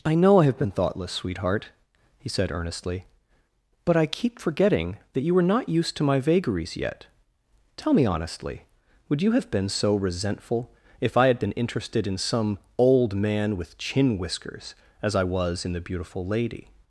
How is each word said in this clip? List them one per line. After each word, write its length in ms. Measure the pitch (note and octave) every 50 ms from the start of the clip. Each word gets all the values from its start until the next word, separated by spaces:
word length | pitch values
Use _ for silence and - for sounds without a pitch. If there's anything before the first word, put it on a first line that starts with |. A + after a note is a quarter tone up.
| _
"I 120 | D#3 D#3
know 240 | E3 F3+ G3 G3+ F#3+
I 60 | D#3
have 120 | C#3 B2+
been 140 | - A2 G2+
thoughtless, 400 | - - F#2 E2 - F#2 F2+ F2
sweetheart," 580 | - - - F#2 F#2 F#2 G2+ F2+ G2 A2 - - _ _ _ _ _ _ _ _ _
he 100 | _ -
said 240 | - - - F#2+ E2+
earnestly, 540 | - F2 E2+ E2 - - - F2+ F2+ F#2+ - _ _ _ _ _ _ _ _ _ _ _ _ _ _ _ _
"but 100 | F3 E3
I 120 | E3 D#3
keep 320 | D3+ - - - A#3+ - -
forgetting 580 | - F3+ D3 - F3+ G#3 D#3+ F#2 E2 F2 G#2+ - _ _ _
that 80 | C3+
you 140 | C#3 E3+ F3+
were 80 | F#3 F3
not 260 | F3+ G3 B3 - -
used 260 | D#3+ E3 E3 - -
to 60 | - D#3
my 160 | C#3 C#3 C3+
vagaries 560 | B2+ D#3+ E3 G3 F3+ - G2 E2+ E2 - -
yet. 300 | - C2 A#1+ - - - _ _ _ _ _ _ _ _ _ _ _ _ _ _
Tell 160 | - - D#4 D4
me 120 | E3+ C3
honestly, 600 | G2+ F2 D#2 E2 D#2+ - - - C#2+ C2+ - - _ _ _ _ _ _ _ _ _
would 120 | D3+ C#3+
you 120 | F#3 A3+ A3+
have 180 | A#3+ - -
been 180 | - G2+ F#2+ G2
so 260 | - - - G#2 G#2
resentful 800 | G2+ G2 F#2+ F2 F2+ G2 G2+ G#2 - - - A#2 A#2 B2 - _ _ _ _ - -
if 180 | B2+ A#2+ -
I 100 | A#2+ C3
had 100 | C3+ A#2+
been 140 | A2+ A2 G2+ -
interested 540 | - A#2+ A2+ - A#2 - - - A#2 G2
in 100 | G2+ F#2+
some 400 | F#2+ - - - A#2 G#2+ G#2 G2+ - _ _ _ -
old 360 | B2 C3 C3+ B2+ B2 G#2+ G2
man 420 | G2 G2+ G#2 G#2+ G#2 G#2 G#2 G#2+
with 200 | F2+ E2+ - -
chin 400 | - - - - C#3 C#3 C3 A2
whiskers 560 | F2 F#2 F2+ - - - - - - - - - _ _ _ _ _ -
as 120 | G#2+ G2+
I 80 | G2 F#2
was 420 | F2+ F2+ F#2 F2+ F2 F2 F2+ -
in 80 | F#2 F2
the 80 | F2
beautiful 440 | E2+ - F#2 F2 - - - G2 F2+
lady?" 460 | F#2 G#2 A2+ A#2+ A#2 - - - - _ _ _ _